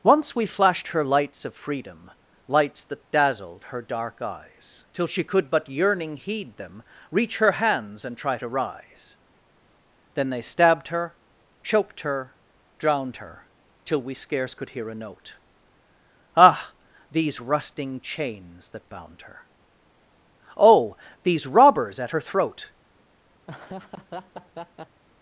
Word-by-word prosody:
Once 300 +1 +5
we 230 -3 0
flashed 190 -2 +2
her 155 -3 -1
lights 140 +1 0
of - - -9
freedom, 95 - -10 0.4
Lights 145 +1 +2
that 145 - -13
dazzled 115 - 0
her 125 -1 -10
dark 115 0 -8
eyes - - -9
Till 175 - -2
she 175 +1 -1
could 190 -8 0
but 160 -3 0
yearning 160 +1 -1
heed 195 - -8
them, 100 +4 -15 0.3
Reach 215 +5 0
her 215 -2 +5
hands 110 - -1
and 120 - -9
try 130 0 -3
to 120 - -8
rise. 130 +2 -7 1.0
Then 135 -1 -2
they 125 -2 -5
stabbed 165 +5 +4
her, 170 0 -5 0.4
choked 215 -2 0
her, 135 -3 -6 0.4
drowned 140 -5 -1
her - - -18 0.3
Till 150 -3 -1
we 135 +2 -9
scarce 130 -2 -2
could - - -11
hear 120 -4 -9
a 110 - -10
note. 110 -1 -13 1.0
Ah! - - +8 0.4
these 155 -3 -1
rusting 135 0 -4
chains 95 - -8
that - - -17
bound - - -17
her! - - -22 1.1
Oh! - - +7 0.3
these 160 -6 +1
robbers 275 - +7
at - - -6
her - - -1
throat! - - -3
145 Hz, 130 wpm, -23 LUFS, 125-170 Hz, 1.1 s, Ah